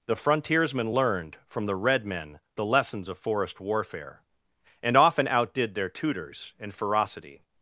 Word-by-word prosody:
The 115 - +1
frontiersmen 150 -5 +1
learned 100 - 0
from 105 - -6
the 100 -1 -1
red 125 +2 +2
men 80 -6 -8 0.2
the 105 - -3
lessons 110 -5 +1
of 95 - -9
forest 110 -3 -3
warfare, 105 +2 -5 0.6
and 120 +2 +1
often 150 -1 +7
outdid 120 -3 0
their 95 - -3
tutors 155 -2 -6
in 105 - -10
ferocity. 100 -8 -2
110 Hz, 150 wpm, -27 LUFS, 100-130 Hz, 0.6 s, often